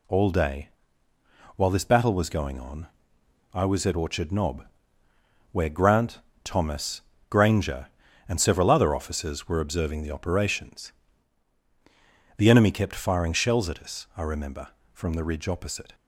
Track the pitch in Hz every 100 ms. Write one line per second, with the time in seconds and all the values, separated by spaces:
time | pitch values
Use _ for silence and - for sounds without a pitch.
0 | _ 95 101 87 73 69 - _ _ _
1 | _ _ _ _ - - 95 95 - 120
2 | 117 92 82 80 71 65 64 76 82 _
3 | _ _ _ _ _ 92 95 98 101 85
4 | 82 - 78 101 87 65 - _ _ _
5 | _ _ _ _ _ 95 80 78 98 107
6 | 117 - _ _ - 95 78 73 - -
7 | _ _ _ 104 107 110 85 65 - _
8 | _ _ - 90 - 90 90 151 85 69
9 | - 85 82 71 - 82 76 85 78 76
10 | 76 71 85 92 104 - - - - _
11 | _ _ _ _ _ _ _ _ _ _
12 | _ _ _ - 107 120 104 - 95 -
13 | - 90 82 82 123 120 85 73 - -
14 | - - 78 78 71 67 67 _ _ -
15 | 90 82 80 80 95 87 - - - -